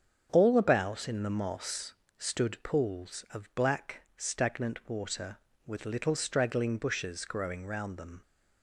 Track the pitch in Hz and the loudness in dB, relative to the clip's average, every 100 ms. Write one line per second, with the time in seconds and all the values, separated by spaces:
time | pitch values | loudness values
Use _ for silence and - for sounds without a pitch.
0 | _ _ _ 170 214 247 196 117 95 110 | _ _ _ 8 8 6 6 4 2 -4
1 | - 110 104 104 98 92 - - - _ | -4 -2 0 0 -2 -4 -6 -8 -10 _
2 | _ _ - - 120 - - 156 117 90 | _ _ -6 0 0 0 0 2 2 -2
3 | 90 - - 110 101 - 131 139 - - | -10 -14 -12 -12 -8 2 2 2 -6 -16
4 | _ _ - - 120 - 117 - - 110 | _ _ -8 0 0 0 -4 -4 -8 -6
5 | 98 - 95 110 _ _ - 107 107 117 | -6 -8 -8 -12 _ _ -10 -8 -4 -2
6 | 160 156 - 139 123 120 117 113 - - | 0 0 0 2 2 2 0 0 -2 -2
7 | 92 87 - 107 95 90 95 107 104 92 | -6 -8 -8 -4 -4 -6 -6 -6 -6 -8
8 | 85 87 _ _ _ _ | -12 -16 _ _ _ _